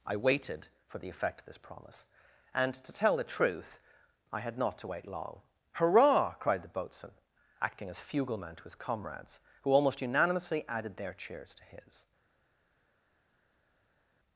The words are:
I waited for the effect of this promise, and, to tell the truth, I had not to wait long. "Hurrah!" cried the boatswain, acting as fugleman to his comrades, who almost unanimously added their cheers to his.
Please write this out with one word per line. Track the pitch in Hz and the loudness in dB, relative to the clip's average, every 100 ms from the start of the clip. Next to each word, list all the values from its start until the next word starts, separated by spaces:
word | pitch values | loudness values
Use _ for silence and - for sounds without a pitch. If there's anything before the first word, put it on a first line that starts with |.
I | - | -4
waited | 104 127 139 - 80 - _ _ | 2 2 2 0 -8 -10 _ _
for | - | -10
the | 92 | -10
effect | 92 92 - | -2 -4 -4
of | |
this | - - | -18 -18
promise, | - - - - - _ _ _ _ | -16 -16 -16 -20 -20 _ _ _ _
and, | 131 131 | 0 0
to | 127 - | -2 -12
tell | - 214 160 | 2 4 4
the | |
truth, | - - 135 85 - - _ _ _ _ _ | 0 2 2 2 -10 -20 _ _ _ _ _
I | 107 | -6
had | 117 117 | -4 0
not | 117 - | 0 0
to | 92 | -8
wait | 87 98 | -8 -6
long. | 87 78 - _ _ _ | -8 -8 -12 _ _ _
"Hurrah!" | - 170 202 285 220 101 - | 2 8 8 8 6 2 0
cried | - 95 | 0 0
the | 90 | -2
boatswain, | 92 90 - - - _ _ _ _ | -8 -8 -12 -16 -18 _ _ _ _
acting | 92 - 98 | -4 -4 -10
as | 87 | -10
fugleman | - 147 127 110 85 85 | -4 -4 -2 -4 -6 -12
to | |
his | 98 - | -16 -10
comrades, | - 113 85 67 - - _ _ | -4 -4 -4 -10 -14 -20 _ _
who | 139 | 4
almost | 139 143 - | 6 4 0
unanimously | 127 135 175 180 - 156 - | 0 2 2 2 -2 -4 -4
added | 117 107 95 | -6 -6 -8
their | 95 | -8
cheers | 90 - 82 - - | -8 -12 -12 -12 -18
to | - | -18
his. | - - - - _ _ _ _ _ _ _ _ _ _ _ _ _ _ _ _ _ _ _ _ _ _ | -20 -18 -20 -20 _ _ _ _ _ _ _ _ _ _ _ _ _ _ _ _ _ _ _ _ _ _